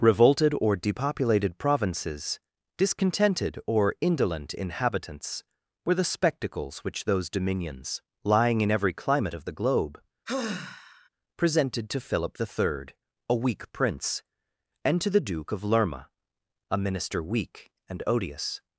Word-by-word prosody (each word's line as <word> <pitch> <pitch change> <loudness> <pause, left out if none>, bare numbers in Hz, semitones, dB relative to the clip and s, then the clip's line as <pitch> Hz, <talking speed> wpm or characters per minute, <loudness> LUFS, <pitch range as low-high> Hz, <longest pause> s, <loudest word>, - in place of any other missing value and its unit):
Revolted 120 +7 +7
or 105 -2 +3
depopulated 105 - +1
provinces, 95 - 0 0.4
discontented 195 +1 +2
or 105 -3 +3
indolent 90 - +1
inhabitants, 85 -5 -3 0.4
were 180 - +4
the 180 -1 +1
spectacles 70 - -1
which - - -5
those 95 -5 +1
dominions, 90 -8 -3 0.2
lying 110 +2 +5
in 105 0 +3
every 100 -4 +2
climate 120 - 0
of 80 - -12
the - - -5
globe, - - 0 1.3
presented 140 - +1
to 135 - -1
Philip - - -3
the - - -1
Third., - - -2 0.4
a 120 - +5
weak 120 -3 -2
prince, - - -1 0.6
and 175 +4 +3
to 200 +3 0
the 205 - +7
duke 85 - -5
of 105 -3 -3
Lerma, 105 - +1 0.6
a 100 - +2
minister 95 -3 -2
weak 105 +5 -4 0.2
and - - -7
odious. - - -1
105 Hz, 130 wpm, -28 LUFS, 90-140 Hz, 1.3 s, Revolted